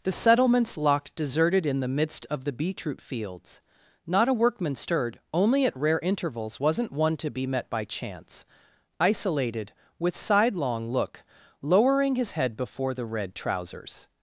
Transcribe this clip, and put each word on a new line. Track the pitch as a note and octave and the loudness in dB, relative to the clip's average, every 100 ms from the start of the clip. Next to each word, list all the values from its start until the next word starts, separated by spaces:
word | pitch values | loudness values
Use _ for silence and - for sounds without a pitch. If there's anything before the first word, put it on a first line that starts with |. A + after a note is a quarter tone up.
The | - | -4
settlements | - A#3 A#3 B3+ B3 A3+ - | 2 4 6 6 4 2 0
locked | D3 C#3+ - | 2 2 -2
deserted | - D3 C3+ E3 F#3 | -6 -2 2 4 4
in | D#3 C3+ | 2 0
the | B2+ | 0
midst | C3+ D3+ - - | 0 -2 -4 -8
of | D3 | -4
the | C3+ | -4
beetroot | A#2+ E3+ - D#3 B2+ | -4 -4 -4 -6 -6
fields. | - A#2+ G#2 F2+ - - _ _ _ _ - | -6 -6 -6 -8 -16 -20 _ _ _ _ 0
Not | F3+ A#3+ | 2 2
a | |
workman | A#3+ A#3 A3+ E3 | 2 2 0 -4
stirred, | C3+ - E3 A#2+ A#2+ _ | -4 -2 0 -2 -6 _
only | E3+ G#3 C#4 | 2 4 4
at | C4 | 2
rare | B2+ D3+ D#3+ | 2 0 2
intervals | F3 G3+ E3 A#2 A2 - | 0 0 -2 -4 -6 0
wasn't | C#3+ E3 A#3+ | 0 0 -2
one | C#3 D#3 D#3+ | 0 0 0
to | D#3 | -4
be | B2 C3 | -4 -2
met | C3 - | -2 -2
by | A#2 | -6
chance, | A2 - A2+ F2+ - - - _ _ _ _ _ | -4 -8 -8 -10 -16 -20 -20 _ _ _ _ _
isolated, | F3+ G#3+ G3+ D3 B2 A2 G#2 _ _ _ | 0 2 -2 0 -2 -4 -8 _ _ _
with | F3 | -4
sidelong | - - G3+ A#3 F#3+ C3+ A#2 A2+ | -4 2 2 4 0 -2 -2 -2
look, | B2 G#2 - _ _ _ _ | -2 -2 -6 _ _ _ _
lowering | C#3+ F#3 B3+ C4+ C#4 | 2 4 4 2 2
his | B3+ A#3+ | 0 -2
head | E3 B2+ | -2 -2
before | A2 B2 - C3 | -2 -8 -4 -4
the | B2 | -4
red | A2+ A2 F#2+ | -4 -4 -4
trousers. | - B2 F#2 F2+ F2 - - - _ | -4 -4 -4 -6 -12 -14 -20 -20 _